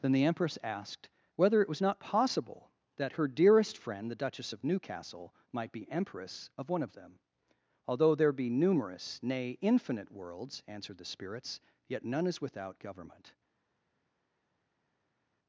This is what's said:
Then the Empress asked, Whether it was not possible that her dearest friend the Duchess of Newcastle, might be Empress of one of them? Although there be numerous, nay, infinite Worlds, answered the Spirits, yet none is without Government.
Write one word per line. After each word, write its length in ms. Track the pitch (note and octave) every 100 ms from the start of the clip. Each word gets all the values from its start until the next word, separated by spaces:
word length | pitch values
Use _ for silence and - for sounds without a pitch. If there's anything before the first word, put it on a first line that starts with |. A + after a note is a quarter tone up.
Then 100 | C#3
the 140 | C3+
Empress 320 | C#3+ E3 E3 -
asked, 460 | A2+ G2+ G#2 - - _ _
Whether 260 | - F#3+ A3
it 80 | G3
was 120 | D3+
not 180 | G3 G#3
possible 720 | - G#3 C4 - A#2+ - - _ _ -
that 160 | C3+
her 140 | - D3
dearest 500 | B2 F#3 A3 G#3 -
friend 320 | - G2+ A2+
the 60 |
Duchess 380 | A2+ C3+ - -
of 120 | G#2+
Newcastle, 720 | C#3 F#3+ - F2 E2+ F2 E2+ _ _
might 200 | A#2+ A2+
be 180 | A2+ G#2
Empress 600 | D#3 G3 F#2 F#2 - - -
of 140 | C#3
one 120 | F3
of 100 | A#2
them? 260 | G2 F2+ F#2 _ _ _ _ _ _ -
Although 280 | B2 D#3
there 180 | D3+ D3+
be 160 | C3+ B2
numerous, 680 | A#2+ F3+ F3 G2+ F2+ - -
nay, 380 | A#2+ C3 B2 -
infinite 500 | G3 B3 - A#2 G2
Worlds, 520 | G2+ F2 F2 C3 - -
answered 300 | G#2 G2 F#2
the 80 |
Spirits, 560 | F2 - F#2+ A2+ - - _ _ _
yet 180 | B2+
none 220 | A2+ C#3 F3+
is 140 | E3
without 380 | C#3 - F#2+ -
Government. 560 | G#2 F#2 D#2+ - - _ _ _ _ _ _ _ _ _ _ _ _ _ _ _ _ _ _ _ _ _